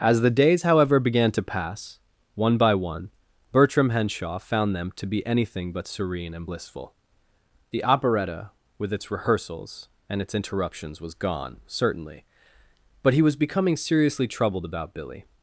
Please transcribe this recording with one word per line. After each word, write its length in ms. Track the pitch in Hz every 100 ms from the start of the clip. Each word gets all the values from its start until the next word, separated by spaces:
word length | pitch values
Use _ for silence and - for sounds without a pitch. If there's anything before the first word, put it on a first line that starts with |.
As 200 | 113 117
the 100 | 123
days, 320 | 120 147 175
however, 360 | 170 160 143 143
began 320 | 123 120 117
to 100 | 110
pass, 560 | - 95 82 107 - - _ _ _
one 240 | - 110 117
by 160 | 113
one, 380 | 101 87 82 92 _ _ _ _
Bertram 400 | 127 139 - 135
Henshaw 480 | 113 107 - 85 90
found 360 | - 113 104
them 160 | 92 90
to 100 | -
be 180 | 101 104 -
anything 440 | 120 113 95 90
but 160 | 87 -
serene 460 | - 95 87 85
and 140 | 82
blissful. 480 | 85 85 - - - _ _ _ _ _ _ _ _
The 100 | 117
operetta, 680 | 120 135 131 110 92 82 101 _ _ _
with 140 | 104
its 180 | 101 -
rehearsals 760 | 107 - 107 - 82 - - - _ _
and 120 | 101
its 140 | 95
interruptions, 680 | 107 - 98 87 - 78 76
was 140 | 82
gone, 420 | - 98 80 65 - -
certainly; 560 | - 120 82 78 73 _ _ _ _ _ _ _ _
but 100 | 135
he 80 | 135
was 140 | 156
becoming 400 | 139 147 190 190
seriously 540 | 160 - 156 147 - 127
troubled 360 | - 110 95
about 280 | 80 82 78
Billy. 320 | 82 69 64 - _